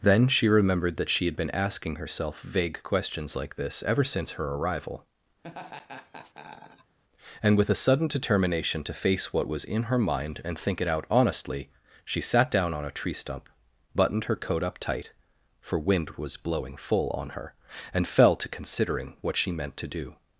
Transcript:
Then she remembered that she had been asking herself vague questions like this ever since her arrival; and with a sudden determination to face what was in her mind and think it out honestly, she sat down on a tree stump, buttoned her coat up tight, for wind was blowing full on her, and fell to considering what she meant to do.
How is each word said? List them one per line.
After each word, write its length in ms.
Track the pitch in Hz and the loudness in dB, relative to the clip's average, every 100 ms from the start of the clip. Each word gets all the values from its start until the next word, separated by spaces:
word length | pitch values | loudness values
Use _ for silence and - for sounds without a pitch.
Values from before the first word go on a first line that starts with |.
Then 260 | 101 101 127 | 6 6 6
she 200 | - 110 | 4 6
remembered 500 | 107 98 92 87 82 | 6 4 2 0 -2
that 120 | 85 | -2
she 160 | - | 0
had 100 | 87 | 0
been 160 | 76 78 | -2 -4
asking 440 | - 98 - 80 | -2 0 -2 -2
herself 460 | 76 - - 78 - | -6 -4 -2 -2 -6
vague 400 | 90 92 85 78 | -4 -2 -2 -6
questions 520 | - 95 - - 76 | -2 -2 -2 -6 -4
like 220 | - 71 - | -4 -6 -6
this 280 | 69 - - | -4 -2 0
ever 180 | 120 | 2
since 280 | 139 95 78 | 2 0 -2
her 220 | - 73 | -6 -4
arrival; 500 | 71 82 80 - - _ _ _ _ 170 180 - 139 - 135 - 160 - - - - - - _ _ _ _ - - | -2 -2 -4 -6 -12 _ _ _ _ -16 -14 -14 -16 -16 -18 -16 -20 -18 -20 -20 -20 -20 -20 _ _ _ _ -20 0
and 160 | 107 104 | 4 4
with 140 | 101 | 6
a 100 | 101 | 6
sudden 260 | - 139 160 | 6 4 2
determination 760 | 139 - 101 92 85 - 78 | -2 2 2 4 0 -2 -4
to 100 | - | -6
face 400 | - 98 95 - | -2 0 2 0
what 140 | 98 - | -2 -2
was 160 | 78 | -4
in 200 | - 107 | -2 -4
her 140 | 113 127 | 0 0
mind 440 | 95 69 76 78 85 | 0 -2 -4 -8 -8
and 140 | 87 | -4
think 200 | - 85 | -4 -2
it 80 | 87 | -2
out 180 | 80 - | -2 2
honestly, 640 | 120 113 - - 85 - _ _ - | 2 4 0 -4 -8 -8 _ _ -20
she 180 | - 175 | -6 0
sat 300 | - - 139 | 4 4 4
down 200 | 101 87 | 2 0
on 140 | 78 73 | -2 -4
a 60 | |
tree 220 | - 92 | -4 -4
stump, 360 | 76 - 67 - _ _ _ _ - | -4 -6 -8 -10 _ _ _ _ 0
buttoned 300 | 92 107 - | 2 0 -2
her 100 | 117 | -4
coat 260 | - 82 | -2 -2
up 160 | 87 - | -2 -4
tight, 360 | - 69 - _ _ _ _ _ | -4 -4 -6 _ _ _ _ _
for 200 | - 85 | -4 0
wind 320 | 78 92 78 - | 2 2 0 -6
was 200 | 76 - | -6 -4
blowing 400 | 85 80 67 65 | -2 -4 -4 -10
full 320 | - 101 69 | -2 0 0
on 200 | - 71 | -4 -6
her, 260 | - - _ _ - - 92 | -8 -12 _ _ -18 -4 -2
and 120 | 90 | 2
fell 280 | - 113 - | 6 6 6
to 120 | - | -4
considering 680 | - 104 - 110 71 67 - | -4 0 2 2 -2 -6 -6
what 140 | 85 - | -2 0
she 160 | - | 0
meant 240 | 85 73 - | -2 -6 -6
to 120 | 71 | -8
do. 260 | 87 67 - _ | -6 -8 -12 _